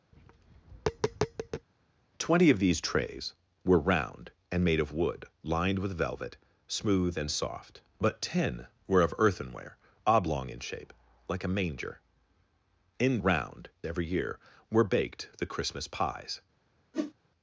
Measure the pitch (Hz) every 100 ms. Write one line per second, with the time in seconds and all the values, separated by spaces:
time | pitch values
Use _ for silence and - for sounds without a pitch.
0 | _ - - _ _ - - - - -
1 | - - - - - - _ _ _ _
2 | _ _ - 170 170 104 95 85 - 78
3 | 57 62 - _ _ _ 92 87 76 87
4 | 55 - - _ _ 90 87 78 73 73
5 | 80 - - _ 78 82 92 98 85 82
6 | 65 64 62 - _ _ _ - 110 95
7 | 90 82 76 - - - - - _ _
8 | - - - 180 117 58 - _ - 92
9 | 82 - 107 90 64 53 50 - _ _
10 | - 113 87 71 65 57 - - - -
11 | _ _ - 92 90 95 90 67 50 -
12 | _ _ _ _ _ _ _ _ _ _
13 | 127 120 92 80 50 50 - _ 80 90
14 | 80 87 57 - - - _ 110 104 104
15 | 65 - - - - - 80 - - -
16 | 82 50 - - _ _ _ _ _ 311
17 | 294 _ _ _